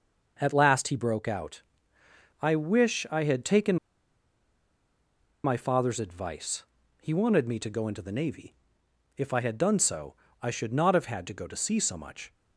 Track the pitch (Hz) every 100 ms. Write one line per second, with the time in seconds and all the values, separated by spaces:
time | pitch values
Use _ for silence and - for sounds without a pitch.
0 | _ _ _ - 143 143 143 131 - 131
1 | 117 110 - 98 80 - _ _ _ _
2 | _ - _ _ 151 156 156 226 240 -
3 | - 156 151 127 - 208 208 180 _ _
4 | _ _ _ _ _ _ _ _ _ _
5 | _ _ _ _ 143 120 - 127 123 117
6 | 98 90 90 73 - - - _ _ _
7 | - 160 233 190 120 113 113 110 110 101
8 | 90 107 156 - - _ _ _ _ _
9 | _ - 135 123 120 113 185 208 - 80
10 | 71 _ _ _ 120 - 113 131 175 185
11 | 127 107 87 98 85 - - 214 - 82
12 | 71 - - _ _